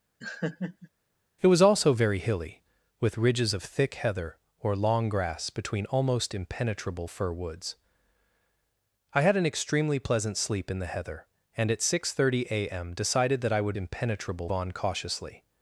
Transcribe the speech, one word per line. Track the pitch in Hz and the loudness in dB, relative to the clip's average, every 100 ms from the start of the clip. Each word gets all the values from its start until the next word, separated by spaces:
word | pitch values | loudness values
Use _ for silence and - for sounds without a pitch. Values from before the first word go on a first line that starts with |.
| _ _ - - 160 - 175 - - _ _ _ _ _ | _ _ -12 -6 -6 -4 -10 -10 -20 _ _ _ _ _
It | 185 | 6
was | 175 | 8
also | 196 208 151 | 8 6 4
very | 117 110 98 | 4 2 2
hilly, | 120 95 82 - _ _ _ _ | 0 -2 -4 -12 _ _ _ _
with | 113 - | -2 2
ridges | 120 123 113 | 2 4 0
of | 101 | -2
thick | - - 139 - | -4 0 0 0
heather | 123 95 82 - _ _ | -2 -2 -6 -10 _ _
or | 110 98 | -2 2
long | 107 113 113 | 4 2 2
grass | 101 87 80 - | 0 -2 -4 -6
between | - - 107 101 | -6 -4 -4 0
almost | 131 135 123 - | 0 2 0 -2
impenetrable | 104 90 - 117 104 - 87 | -6 -8 -4 -2 -2 -6 -6
fir | 85 - 95 | -8 -4 -4
woods. | 85 87 85 - - _ _ _ _ _ _ _ _ _ _ _ _ _ | -2 -6 -8 -12 -12 _ _ _ _ _ _ _ _ _ _ _ _ _
I | 143 | 2
had | 165 196 | 4 4
an | |
extremely | 165 - - 151 151 143 | 0 -2 0 0 2 0
pleasant | - 120 107 | 2 0 0
sleep | 98 - 104 - | -4 -2 -2 -2
in | 95 | -4
the | 87 | -4
heather, | 95 87 78 - _ _ | -6 -8 -12 -14 _ _
and | - 110 | -2 0
at | 113 | 0
six | - 175 - | 0 0 -2
thirty | - 135 123 120 | 2 2 2 0
A | 107 98 | -2 -2
M | 92 87 | -4 -6
decided | 87 107 131 127 135 | -4 0 2 2 2
that | 120 | 2
I | 107 | 2
would | 104 101 | 0 -2
impenetrable | 92 - 117 104 - 87 85 | -6 -4 -2 -2 -4 -6 -2
on | 95 92 | -2 -2
cautiously. | - 101 85 87 - 80 - _ _ | -2 -2 -2 -6 -8 -8 -14 _ _